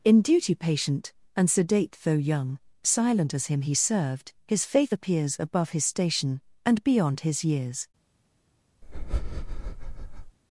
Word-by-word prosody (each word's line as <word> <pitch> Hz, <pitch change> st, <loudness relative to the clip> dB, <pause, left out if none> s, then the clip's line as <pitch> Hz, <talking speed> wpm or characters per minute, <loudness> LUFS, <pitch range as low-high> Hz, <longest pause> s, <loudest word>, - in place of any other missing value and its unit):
In 220 Hz, 0 st, +8 dB
duty 315 Hz, -, +3 dB
patient, 150 Hz, -3 st, -2 dB, 0.2 s
and 190 Hz, -2 st, +4 dB
sedate 190 Hz, +2 st, +2 dB
though 165 Hz, -, +1 dB
young; 145 Hz, -3 st, -1 dB, 0.3 s
Silent 230 Hz, -, +2 dB
as 135 Hz, -, -1 dB
him 145 Hz, -2 st, -1 dB
he 145 Hz, +1 st, -2 dB
served, 140 Hz, -7 st, 0 dB
his 215 Hz, -5 st, +1 dB
faith 275 Hz, -5 st, +2 dB
appears 165 Hz, -9 st, -1 dB
Above 165 Hz, +1 st, -2 dB
his 155 Hz, -5 st, 0 dB
station, 150 Hz, -7 st, 0 dB, 0.2 s
and 235 Hz, -2 st, +3 dB
beyond 190 Hz, -, +2 dB
his 155 Hz, -2 st, -2 dB
years. 135 Hz, -5 st, -3 dB
160 Hz, 125 wpm, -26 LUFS, 145-210 Hz, 0.3 s, In